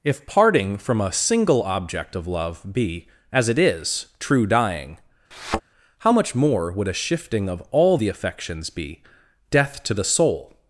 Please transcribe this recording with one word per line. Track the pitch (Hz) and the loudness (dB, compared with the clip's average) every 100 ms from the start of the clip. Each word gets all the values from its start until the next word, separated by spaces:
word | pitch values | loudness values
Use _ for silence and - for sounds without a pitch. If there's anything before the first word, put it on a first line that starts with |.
If | 147 135 | -2 -4
parting | - - 220 160 95 104 | 0 4 6 4 0 -4
from | - 113 | -2 0
a | 95 | 0
single | - - 226 202 127 | -2 0 2 4 2
object | 95 95 85 87 - | 2 -2 -2 -8 -6
of | 92 | -8
love | 85 87 82 85 101 | -4 -4 -4 -6 -6
be, | 98 104 85 - _ _ | -2 -2 -4 -12 _ _
as | 131 113 | 0 2
it | 120 | 2
is, | 175 82 - - - _ | 2 0 -6 -8 -10 _
true | - 135 104 | 0 2 4
dying, | 113 110 82 67 87 _ _ _ - - - _ _ _ _ | 2 2 -4 -10 -16 _ _ _ -18 -6 -6 _ _ _ _
how | 220 | 2
much | 233 - 123 | 2 2 2
more | 147 110 85 | 2 2 -2
would | 95 95 | -2 -4
a | |
shifting | 90 - 165 - 110 95 | -4 -4 -4 -2 -4 -2
of | 87 - | -6 -2
all | 143 180 | 2 4
the | 170 104 | 4 0
affections | - 92 - - 80 80 | -2 -6 -6 -10 -8 -8
be | - 73 82 - _ _ _ _ | -8 -10 -12 -20 _ _ _ _
death | 147 139 - | 2 2 -4
to | - | -6
the | 104 | -4
soul. | 92 - 160 90 - _ | 0 2 2 0 -8 _